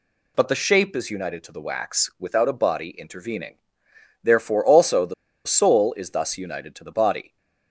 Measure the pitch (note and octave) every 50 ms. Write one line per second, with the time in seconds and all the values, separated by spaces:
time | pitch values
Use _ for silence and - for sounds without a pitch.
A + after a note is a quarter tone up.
0 | _ _ _ _ _ _ _ - B2+ - C3+ - - - G3+ G3 G3+ G3 - C3
1 | A2+ - G#2 F#2+ F#2+ F2 E2+ E2 - - D#2+ E2+ D2 D2+ C2+ A#1+ - - - -
2 | - - _ _ F#2 F2 - A2 A#2 C3+ C3+ - A2 F#2 E2 D2 D#2+ E2+ - -
3 | D#2+ D#2+ - F#2 F2+ A#2 A2 F#2+ D2 - _ _ _ _ _ _ _ _ _ -
4 | - _ _ _ - A2+ A#2 A2+ - - A2 G#2 - - D3 E3 E3+ - - F#2
5 | F2+ E2+ F#2 _ _ _ _ _ _ - - - G3+ F#3+ C3+ G#2+ G#2 A#2 - -
6 | F#2+ E2+ - D#2+ D#2 - - - F#2 F2 D2+ C#2+ C#2 D2+ _ - E2 D2+ - G#2+
7 | A2 G#2 F#2 - - _ _ _ _ _ _ _ _ _